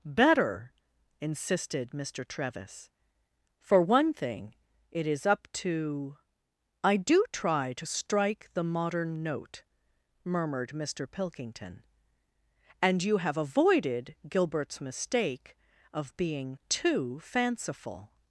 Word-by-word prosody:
"Better," 150 - +4 0.5
insisted 150 -4 -3
Mister 140 -2 -6
Trevis. 100 - -8 0.7
"For 190 -3 +6
one 265 - +5
thing, 110 - -7 0.3
it 165 -1 -3
is 150 +2 -1
up 205 0 +3
to." 150 -5 -3 0.7
"I 200 +1 +6
do 320 - +6
try 140 -6 0
to 165 - -10
strike 205 +5 0
the 175 - 0
modern 170 -1 -2
note," 155 -2 -7 0.6
murmured 155 -8 -2
Mister 150 -2 -5
Pilkington. 130 - -9 1.0
"And 185 -1 +4
you 210 +1 +3
have 170 -6 -2
avoided 155 - +3
Gilbert's 160 -4 -1
mistake 140 - -2 0.4
of 150 -5 -7
being 140 -7 -4
too 140 - +1
fanciful." 180 - -3
155 Hz, 105 wpm, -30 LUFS, 135-185 Hz, 1.0 s, For